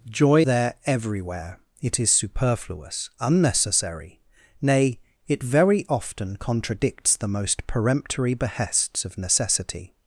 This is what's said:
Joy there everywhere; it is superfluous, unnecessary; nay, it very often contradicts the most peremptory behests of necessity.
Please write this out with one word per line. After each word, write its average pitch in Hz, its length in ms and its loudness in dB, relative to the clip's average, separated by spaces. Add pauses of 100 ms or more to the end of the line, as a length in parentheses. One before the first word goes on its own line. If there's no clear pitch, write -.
Joy 147 360 4
there 120 320 2 (100)
everywhere; 95 720 -4 (220)
it - 180 -2
is 113 120 2
superfluous, - 960 -2 (100)
unnecessary; 107 1000 0 (400)
nay, 135 380 2 (280)
it 143 140 0
very 170 480 4
often 101 480 -4
contradicts - 800 -2
the 110 100 -4
most 101 380 -2
peremptory 127 680 0
behests - 680 -4
of 95 140 -8
necessity. 92 760 -2 (120)